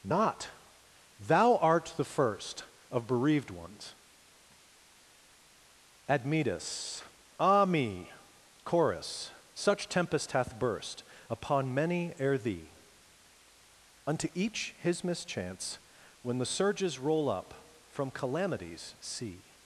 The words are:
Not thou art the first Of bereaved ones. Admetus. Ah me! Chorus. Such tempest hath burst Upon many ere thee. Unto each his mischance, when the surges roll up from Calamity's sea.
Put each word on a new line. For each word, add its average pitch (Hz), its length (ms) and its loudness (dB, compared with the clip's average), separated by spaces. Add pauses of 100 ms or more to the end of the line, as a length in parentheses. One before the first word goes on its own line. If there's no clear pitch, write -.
Not 175 460 0 (680)
thou 196 380 6
art 165 400 4
the - 80 0
first - 600 0 (240)
Of 117 180 -2
bereaved 135 440 2
ones. 85 440 -14 (2250)
Admetus. 135 960 0 (360)
Ah 196 260 6
me! 120 460 0 (540)
Chorus. 127 680 0 (220)
Such - 340 0
tempest - 460 -2
hath 123 260 0
burst 113 440 -4 (260)
Upon 135 440 0
many 170 460 0
ere 135 180 2
thee. 92 340 -4 (1300)
Unto 160 280 -2
each - 460 -4
his 175 240 0
mischance, - 760 -6 (420)
when 123 160 -2
the 127 80 0
surges 190 540 0
roll 151 300 2
up - 580 -6
from 135 240 -4
Calamity's 127 880 -4
sea. - 560 -10 (100)